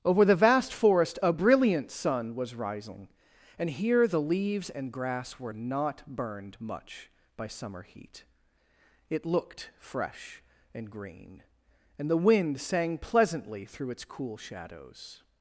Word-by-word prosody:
Over 185 +4 +6
the 205 0 +7
vast 235 +6 +5
forest 185 -7 +4
a 180 -3 +4
brilliant 195 - +4
sun 115 -2 -3
was 125 -1 -6
rising 105 -3 -9 0.5
and 170 - -2
here 235 - +3
the 170 -7 0
leaves 190 +4 -2
and 135 -6 -9
grass 130 0 -6
were 120 -4 -9
not 135 +7 -4
burned 105 -7 -9
much 110 - -12 0.3
by - - -8
summer - - -11
heat. - - -21 0.8
It 160 +1 -4
looked 170 +1 -4
fresh - - -9 0.3
and 110 -2 -11
green, 95 -3 -15 0.6
and 145 +2 -5
the 165 - +4
wind 175 -8 +4
sang 165 -1 -2
pleasantly 160 - 0
through 130 +3 -9
its 120 - -10
cool 120 -6 -9
shadows. - - -15
145 Hz, 140 wpm, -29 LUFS, 115-185 Hz, 0.8 s, the